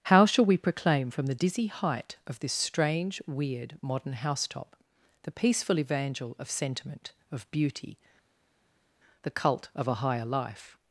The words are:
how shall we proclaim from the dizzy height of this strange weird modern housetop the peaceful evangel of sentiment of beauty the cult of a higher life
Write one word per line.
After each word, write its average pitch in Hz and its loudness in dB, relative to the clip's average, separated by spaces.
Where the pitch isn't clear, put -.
how 190 10
shall 226 4
we 196 6
proclaim 147 0
from 135 -4
the 135 -2
dizzy 185 -2
height 143 -4
of 127 -10
this 135 -6
strange 165 -2
weird 135 -6
modern 135 -4
housetop - -6
the - -8
peaceful 220 2
evangel 139 -4
of 135 -10
sentiment - -6
of 131 -10
beauty 151 -4
the 147 -6
cult - 0
of 131 -2
a 123 0
higher 120 -2
life 120 -6